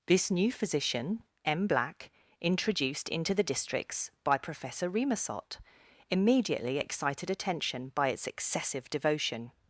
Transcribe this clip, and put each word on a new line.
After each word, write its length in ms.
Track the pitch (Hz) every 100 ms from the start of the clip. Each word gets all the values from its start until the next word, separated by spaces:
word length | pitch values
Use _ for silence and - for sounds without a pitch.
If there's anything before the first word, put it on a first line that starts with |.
| -
This 240 | 180 -
new 200 | 180 220
physician, 720 | - 202 147 - 123 135 226 - _
M. 220 | - 156 202
Black, 460 | 135 123 - - _ _ _
introduced 720 | 170 180 - 196 131 143 -
into 240 | 165 165
the 100 | 196
districts 680 | 175 - - - - - - _
by 140 | - 139
Professor 540 | - 151 131 - 180
Remusot 680 | 202 269 220 - 104 _ - - - - - _
immediately 680 | 185 202 262 202 143 120 139
excited 520 | - - 143 143 170
attention 600 | 190 - 170 - 127 131
by 140 | - 139
its 180 | - -
excessive 640 | - - 165 - 139 -
devotion. 640 | 147 151 151 - 113 120 _